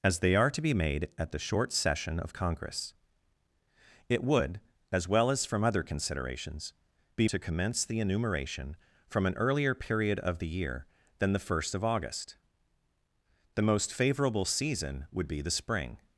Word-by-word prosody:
As 95 -4 +4
they 90 +1 +5
are 115 +6 +7
to 145 - -3
be 160 -2 +3
made 75 - 0
at - - -4
the - - -4
short - - 0
session 80 - +1
of 80 0 -8
Congress, 85 -6 -4 1.1
it 120 0 +2
would, 125 -8 +2 0.3
as 90 -2 +1
well 115 +5 +5
as 135 0 +3
from 110 -2 -1
other 110 -7 +3
considerations, 75 -1 -5 0.4
be 110 -1 +4
to 95 - -1
commence 90 +6 0
the 115 -1 -3
enumeration 95 - -2 0.3
from 95 - +1
an 95 - -2
earlier 135 +3 +3
period 110 -2 0
of 90 -1 -2
the 85 - -4
year 80 -8 -5 0.3
than 100 0 +3
the 100 - +2
first - - -2
of - - -3
August. 115 -2 -2 1.2
The 110 - 0
most 105 -1 +3
favorable 130 -6 +2
season 75 - -1
would 90 - -3
be 75 -3 -5
the 85 - -3
spring. 80 -7 -1
95 Hz, 165 wpm, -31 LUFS, 80-115 Hz, 1.2 s, are